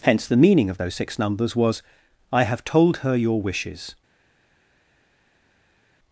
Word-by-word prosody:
Hence, 110 - +2
the 120 - 0
meaning 155 - +6
of 95 - -9
those 90 +1 -6
six - - -7
numbers 110 +3 -3
was: 115 -1 0 0.5
"I - - +3
have - - -5
told 165 +1 +3
her 130 -3 -2
your 115 -3 -1
wishes." 95 -3 -7
115 Hz, 135 wpm, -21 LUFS, 105-130 Hz, 0.5 s, meaning